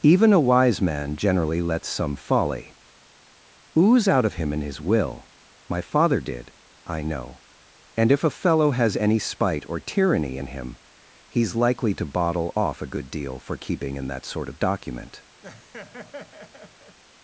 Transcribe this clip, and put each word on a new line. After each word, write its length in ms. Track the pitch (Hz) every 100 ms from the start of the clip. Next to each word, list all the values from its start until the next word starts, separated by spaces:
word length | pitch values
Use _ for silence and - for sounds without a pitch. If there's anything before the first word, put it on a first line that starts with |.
Even 300 | 143 180 220
a 60 | 196
wise 420 | 123 123 127 101
man 340 | 90 73 71
generally 460 | 76 101 92 78 82
lets 260 | 85 82 -
some 280 | - 80
folly 600 | 71 - 127 80 64 - - - _ _ _ _ _ _ _ _ 156
ooze 300 | 196 247 196
out 180 | 139
of 100 | 110
him 180 | - 76
in 100 | 76
his 180 | 73 69
will, 480 | 78 110 73 58 - _ _ _ -
my 120 | 87
father 400 | - 147 165 113
did, 320 | 67 62 58 _ _ _ -
I 160 | 80
know; 400 | 76 71 62 65 _ _ _ _ _ -
and 120 | 113
if 140 | 139
a 60 | 156
fellow 400 | - 185 160 151
has 260 | 127 117 90
any 220 | 107 110
spite 480 | - - 101 78 -
or 100 | 82
tyranny 600 | - - 190 104 71 65
in 100 | 67
him, 320 | 67 64 60 _ _ - - -
he's 280 | 120 110 117
likely 380 | 120 127 113 95
to 100 | 78
bottle 460 | 90 85 85 85 107
off 240 | 90 71
a 60 | 73
good 240 | 78 65
deal 300 | 80 67 65
for 180 | - 76
keeping 380 | - 90 69 67
in 100 | 67
that 180 | 67
sort 240 | - 80 67
of 120 | 69
document. 640 | 98 98 - 60 55 - - _ 180 - - 233 - 247 - 285 196 - - - - _ - _ _ _